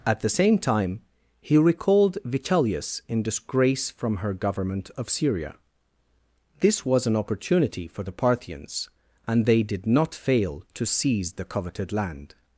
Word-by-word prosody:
At 110 -1 +1
the 110 - 0
same 205 - +5
time 105 - -1 0.4
he 150 - +4
recalled 195 +5 +5
Vitellius 135 - -1
in 115 -1 -1
disgrace 130 +4 0
from 110 -3 -3
her 100 +1 -3
government 95 0 -4
of 120 -4 -7
Syria. 105 - -1 1.0
This 200 -3 +3
was 130 -1 +2
an 110 - +2
opportunity 110 - 0
for 100 +5 -9
the 95 - -9
Parthians, 95 - -2 0.4
and 115 -1 +2
they 115 -1 +5
did 100 -1 -6
not 150 +8 +3
fail 105 - -1
to 120 - -4
seize 105 - +1
the 95 - -9
coveted 95 0 -6
land. 85 -9 -5
110 Hz, 150 wpm, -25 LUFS, 95-130 Hz, 1.0 s, same